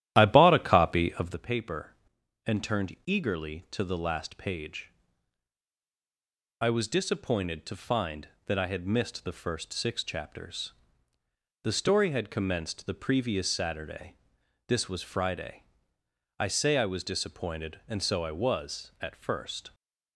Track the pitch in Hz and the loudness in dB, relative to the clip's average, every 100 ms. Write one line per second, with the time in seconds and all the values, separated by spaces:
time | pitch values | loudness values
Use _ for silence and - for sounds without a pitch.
0 | _ 117 104 143 175 139 - 92 82 87 | _ 6 10 10 10 8 6 6 6 2
1 | 85 - 87 85 - 120 - 78 - _ | 0 -2 -6 -8 -6 -8 -6 -10 -12 _
2 | _ _ _ _ - 107 - 104 95 - | _ _ _ _ -2 -2 0 -2 -2 -6
3 | - 202 139 87 78 80 - - 92 90 | -4 -2 -2 -4 -6 -10 -10 -6 -4 -2
4 | 82 78 - - 101 85 78 - - _ | -2 -2 -6 -8 -6 -6 -8 -12 -16 _
5 | _ _ _ _ _ _ _ _ _ _ | _ _ _ _ _ _ _ _ _ _
6 | _ _ _ _ _ _ 117 117 107 180 | _ _ _ _ _ _ 0 2 0 -2
7 | - 185 - 107 90 80 - 98 - 117 | -2 -6 0 0 0 -6 -8 -14 -2 0
8 | 87 76 73 _ - 98 92 95 90 117 | 0 -6 -14 _ -2 -2 0 -4 0 0
9 | 113 - 90 - 87 80 - - 117 - | 0 -6 -10 -8 -6 -6 -8 -4 -4 -4
10 | - 82 73 - 87 - - _ _ _ | -6 -8 -8 -14 -12 -10 -12 _ _ _
11 | _ _ _ _ _ _ 110 - 185 208 | _ _ _ _ _ _ -2 0 4 4
12 | 196 135 104 - 95 87 80 - - 90 | 4 0 -2 -2 0 0 -4 -8 -8 -4
13 | - 135 123 98 87 - 85 78 78 - | 2 2 2 -2 0 -2 -2 -4 -10 -12
14 | - _ _ _ _ _ - 120 - 92 | -14 _ _ _ _ _ -2 -2 0 -6
15 | - 98 92 87 - - _ _ _ _ | -4 -2 0 -2 -8 -12 _ _ _ _
16 | _ _ _ _ 104 - 147 143 104 92 | _ _ _ _ -2 0 2 2 2 -2
17 | - 90 - - 90 80 78 - - 104 | -4 -4 -6 -6 -6 -4 -8 -10 -8 -4
18 | - 92 82 80 123 92 73 - - _ | -2 -2 -2 -2 0 -2 -4 -12 -14 _
19 | 78 - - 87 - - - _ _ _ | -10 -8 -6 -6 -6 -12 -14 _ _ _
20 | _ | _